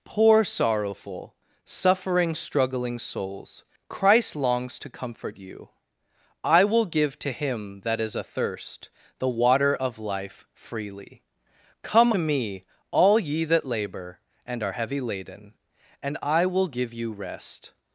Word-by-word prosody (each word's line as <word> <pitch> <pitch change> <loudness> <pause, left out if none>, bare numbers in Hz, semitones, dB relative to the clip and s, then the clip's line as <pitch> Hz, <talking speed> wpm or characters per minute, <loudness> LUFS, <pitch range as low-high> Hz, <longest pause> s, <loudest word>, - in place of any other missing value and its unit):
Poor 220 0 +6
sorrowful, 100 - -2 0.3
suffering, 185 -2 +2
struggling 130 -5 +1
souls, 95 -4 -5 0.2
Christ 205 +2 +4
longs 125 -2 -1
to 145 - -10
comfort 120 -4 -9
you. 95 -1 -14 0.7
"I 170 +3 +7
will 225 +3 +3
give 150 -6 -1
to 140 - -2
him 110 -8 -5
that 115 +2 -1
is 110 -1 -3
athirst - - -5 0.3
the 130 - 0
water 130 +4 +4
of 130 -4 -4
life 100 -2 -7
freely." 100 -3 -10 0.6
"Come 235 +2 +5
me, 130 - -2 0.3
all 205 +4 +6
ye 160 -2 -2
that 160 -1 +2
labor 100 -6 -5 0.3
and 120 -2 -6
are 100 -2 -1
heavy 125 +6 -3
laden, 105 -1 -8 0.5
and 140 +2 -4
I 165 +4 +3
will 185 +1 +1
give 125 -4 -4
you 115 -1 -5
rest." 100 -3 -7
125 Hz, 130 wpm, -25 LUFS, 105-160 Hz, 0.7 s, I